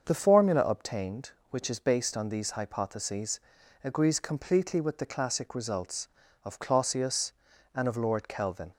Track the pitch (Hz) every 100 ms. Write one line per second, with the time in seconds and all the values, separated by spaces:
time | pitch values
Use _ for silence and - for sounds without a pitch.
0 | - 160 - 202 202 156 - 107 - 110
1 | 95 107 - _ _ 127 - 117 - 123
2 | - 113 107 107 104 - 104 - 98 104
3 | - 101 110 - _ _ - _ 135 131
4 | 156 147 - 151 - 185 185 175 151 -
5 | 135 - 127 - 120 127 110 98 87 -
6 | - _ _ _ 101 - - 131 127 131
7 | 127 - - _ _ _ _ 131 127 117
8 | 113 110 - - 101 87 85